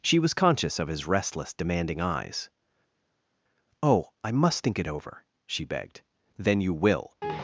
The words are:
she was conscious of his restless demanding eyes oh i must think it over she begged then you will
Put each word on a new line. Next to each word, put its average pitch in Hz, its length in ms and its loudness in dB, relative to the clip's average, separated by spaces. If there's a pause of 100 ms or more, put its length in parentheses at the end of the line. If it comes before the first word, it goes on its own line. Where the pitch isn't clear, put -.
she - 180 2
was 160 140 2
conscious 160 460 2
of 80 80 -2
his 73 180 -6
restless 82 480 -2
demanding 82 480 -2
eyes 76 480 -4 (1300)
oh 120 280 4 (140)
i 110 80 -6
must 156 320 0
think 107 160 0
it 82 100 -4
over - 360 -10 (220)
she - 180 -6
begged 65 380 -8 (360)
then 101 220 4
you 92 140 2
will 85 400 2 (300)